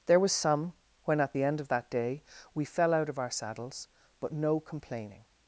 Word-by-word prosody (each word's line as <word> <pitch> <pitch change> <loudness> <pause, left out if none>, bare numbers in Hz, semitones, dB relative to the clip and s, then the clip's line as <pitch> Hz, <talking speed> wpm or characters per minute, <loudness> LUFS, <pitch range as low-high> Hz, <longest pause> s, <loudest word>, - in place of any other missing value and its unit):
There 175 - +9
was 195 0 +4
some 155 +2 +3 0.3
when 155 -2 +3
at 140 -1 +1
the 135 - 0
end 145 +2 +2
of 150 - -6
that 120 -1 0
day 125 +4 -1 0.3
we 150 -1 -1
fell 170 +4 +3
out 155 -1 +3
of 145 - -5
our 125 -1 -2
saddles, 115 +4 -6 0.3
but - - -5
no 155 0 +1
complaining. 115 - -10
145 Hz, 210 wpm, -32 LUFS, 125-155 Hz, 0.3 s, There